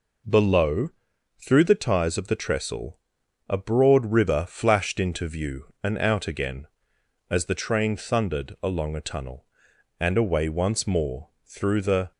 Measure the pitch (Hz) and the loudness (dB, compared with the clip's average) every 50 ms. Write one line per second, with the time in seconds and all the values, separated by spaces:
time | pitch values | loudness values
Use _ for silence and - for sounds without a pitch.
0 | _ _ _ _ _ 107 101 107 104 98 95 90 80 73 76 92 135 165 _ _ | _ _ _ _ _ 2 2 4 4 6 4 4 4 2 0 -2 -4 -6 _ _
1 | _ _ _ _ _ _ _ _ - - 131 143 170 170 208 - - - 101 87 | _ _ _ _ _ _ _ _ 0 4 4 4 6 6 2 2 2 0 0 2
2 | 82 82 - - 92 - 90 - - - 78 - - - - 57 58 69 - _ | 0 0 -2 -4 -4 -4 -6 -4 -2 -4 -4 -4 -4 -8 -8 -10 -10 -12 -14 _
3 | _ _ _ _ _ _ _ _ _ - 98 95 - - 113 123 135 135 139 135 | _ _ _ _ _ _ _ _ _ -6 -6 -6 -2 -2 2 4 6 6 6 6
4 | 120 104 107 113 104 85 76 76 85 - - - - 113 107 98 - - - - | 4 4 2 2 4 4 2 0 -2 -4 -8 0 4 4 4 4 2 -4 -4 -2
5 | 95 90 80 - 90 80 80 80 76 71 67 65 - - _ _ - 101 107 - | -2 -2 -2 -4 -6 -6 -6 -6 -6 -6 -8 -10 -14 -18 _ _ -4 -4 -2 0
6 | - 107 110 95 - 98 76 71 67 65 65 67 71 _ _ _ _ _ _ _ | 0 0 0 -2 -2 -6 -6 -6 -6 -6 -6 -10 -14 _ _ _ _ _ _ _
7 | _ _ _ _ _ _ 87 90 82 - 92 - - - 117 107 107 107 104 - | _ _ _ _ _ _ -4 -4 -2 -2 -6 -6 -4 -2 0 0 0 0 -2 -4
8 | - - 120 117 110 90 80 71 69 - - _ - 95 92 82 78 78 78 76 | -4 -2 -2 -2 0 -2 -4 -4 -6 -8 -10 _ -6 -4 -2 -2 -4 -4 -6 -6
9 | - - - 78 65 64 64 - _ _ _ _ _ _ _ _ _ _ _ _ | -8 -8 -8 -8 -8 -10 -14 -16 _ _ _ _ _ _ _ _ _ _ _ _
10 | 87 87 92 113 117 95 82 78 80 80 78 85 90 101 110 - - 107 92 85 | -2 0 2 0 0 2 0 0 0 -2 -2 0 -2 0 -2 -2 -2 0 0 0
11 | 76 67 64 69 80 _ _ _ _ _ - - - 101 104 107 95 101 95 92 | 0 -2 -6 -10 -14 _ _ _ _ _ -10 -4 -2 0 0 0 0 0 0 0
12 | 92 87 _ | 0 -4 _